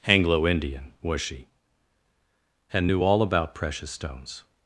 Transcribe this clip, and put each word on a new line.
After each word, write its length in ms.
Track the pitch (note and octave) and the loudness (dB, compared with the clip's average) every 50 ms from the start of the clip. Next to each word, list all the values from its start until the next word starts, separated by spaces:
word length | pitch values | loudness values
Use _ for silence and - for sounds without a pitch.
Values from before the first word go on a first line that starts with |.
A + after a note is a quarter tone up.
| - | 4
Anglo 400 | - G2 G2 F2+ E2+ E2+ D#2+ D#2+ | 4 4 4 6 4 2 2 2
Indian, 460 | E2+ F2 D#2+ D2 C#2 C2+ C2+ C#2 - - _ - | 2 2 0 -2 -4 -8 -10 -14 -16 -18 _ -6
was 180 | E2 D#2+ C#2+ | -4 -4 -4
she? 260 | - - C#2 B1+ B1 _ _ _ _ _ _ _ _ _ _ _ _ _ _ _ _ _ _ _ _ _ _ _ _ _ - | -4 -8 -10 -14 -18 _ _ _ _ _ _ _ _ _ _ _ _ _ _ _ _ _ _ _ _ _ _ _ _ _ -2
And 140 | G2 F2 | 0 2
knew 180 | F2+ F#2+ F#2 | 2 2 2
all 220 | F2+ F#2+ G2+ G#2+ A2 | 4 4 4 4 4
about 320 | F#2+ F#2 E2+ D#2+ D#2+ - | 2 2 0 0 -2 -6
precious 360 | - F2 D#2 D2 - - D2+ | -6 -6 -4 -4 -6 -10 -12
stones? 520 | - - - D2+ C2+ C2+ C2 - - - _ _ _ _ _ | -10 -10 -10 -10 -10 -12 -14 -16 -16 -18 _ _ _ _ _